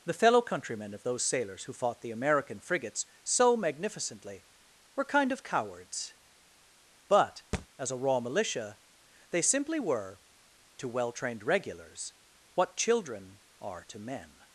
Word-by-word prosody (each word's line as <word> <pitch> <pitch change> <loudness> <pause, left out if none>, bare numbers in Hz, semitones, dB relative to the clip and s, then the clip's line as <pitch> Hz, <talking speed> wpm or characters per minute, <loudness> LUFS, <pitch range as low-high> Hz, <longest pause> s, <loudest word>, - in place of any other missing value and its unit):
The 170 - -3
fellow 230 +7 +8
countrymen 110 - -6
of 100 - -16
those 125 -1 -1
sailors 95 -1 -1
who 130 - -11
fought 120 -3 -3
the 120 - -8
American 135 -1 +1
frigates 180 - -2 0.2
so 245 -1 +6
magnificently 195 +1 -4 0.5
were 275 - 0
kind 280 -1 +3
of 270 0 -4
cowards. 90 -3 -4 0.9
But, - - +5 0.3
as 130 -1 -3
a - - -3
raw 130 0 +2
militia, 120 - -2 0.5
they 175 -2 +1
simply 285 - +4
were 95 - -3 0.6
to 130 - -6
well 120 -1 -2
trained 120 -5 -6
regulars - - -2 0.4
what 185 0 +1
children 105 - 0 0.2
are - - -10
to 115 - -15
men. 105 - -11
130 Hz, 140 wpm, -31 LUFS, -, 0.9 s, fellow